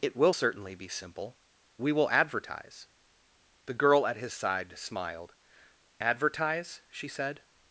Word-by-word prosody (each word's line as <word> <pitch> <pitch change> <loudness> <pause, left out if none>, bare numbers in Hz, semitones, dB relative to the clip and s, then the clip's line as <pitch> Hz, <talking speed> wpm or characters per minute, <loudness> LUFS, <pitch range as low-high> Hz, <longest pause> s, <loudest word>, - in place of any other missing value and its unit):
"It 420 -2 -2
will 185 - +7
certainly 100 - 0
be 95 0 -14
simple. - - -9 0.4
We 140 +5 +1
will 150 -1 +3
advertise." - - 0 0.8
The 130 - -6
girl 145 +3 +6
at - - -1
his 125 -2 -8
side 95 -2 -3
smiled. 85 +1 -8 0.7
"Advertise?" 155 +8 0
she 145 - -8
said. 140 +1 -5
135 Hz, 130 wpm, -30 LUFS, 95-150 Hz, 0.8 s, will